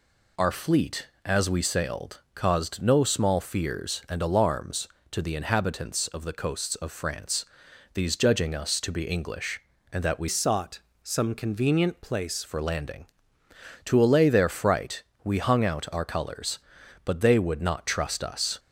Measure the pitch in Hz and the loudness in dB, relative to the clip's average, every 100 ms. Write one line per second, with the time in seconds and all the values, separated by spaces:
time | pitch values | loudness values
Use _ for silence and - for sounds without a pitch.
0 | _ _ _ - 90 - - 165 80 - | _ _ _ 0 0 0 2 2 2 -6
1 | - _ - 98 92 90 - 92 73 - | -12 _ 0 2 2 0 2 0 -2 -6
2 | - - _ - 98 85 80 - 98 143 | -10 -16 _ -2 2 2 0 -2 4 4
3 | 135 - 101 92 - 98 78 50 - - | 4 2 2 2 0 -4 -2 -4 -6 -10
4 | - 85 85 98 101 65 50 - - _ | -6 -2 2 4 2 0 -6 -10 -10 _
5 | _ - 82 78 78 110 92 - 57 - | _ -6 -4 -4 0 0 0 -4 -8 -6
6 | - 80 80 - 85 67 - - 80 - | -6 -6 -8 -6 -6 -4 -8 -6 -8 -6
7 | 82 - 50 - - - - - - - | -8 -8 -6 -6 -6 -20 -20 -20 -8 -4
8 | 87 - 120 107 82 78 - - - 85 | -2 2 4 4 0 -4 -4 -4 -4 -6
9 | 78 87 76 - - - _ _ _ 92 | -4 -4 -4 -8 -8 -10 _ _ _ -2
10 | 85 - 82 - - 104 87 - _ _ | -2 -2 -2 0 0 0 -2 -16 _ _
11 | - - 113 113 113 104 131 156 175 - | -6 -2 -2 -2 -4 0 2 4 2 -2
12 | - 113 85 - - 78 80 80 73 - | -6 -6 -4 -8 -6 -4 -2 -2 -6 -12
13 | - _ _ _ _ - - - - 123 | -16 _ _ _ _ -20 -20 -16 2 6
14 | 117 143 156 117 87 - 104 78 50 - | 8 8 8 6 4 2 2 2 -2 -12
15 | _ _ 101 101 120 123 107 78 - 85 | _ _ -2 0 4 4 2 -2 -4 -4
16 | 82 82 78 - - - _ - - - | -4 -4 -6 -8 -8 -10 _ -20 -20 -8
17 | - 85 117 120 85 76 85 82 - - | -4 2 6 6 4 0 -2 -2 -4 -2
18 | 78 - - - - - _ | -2 -4 -6 -4 -4 -6 _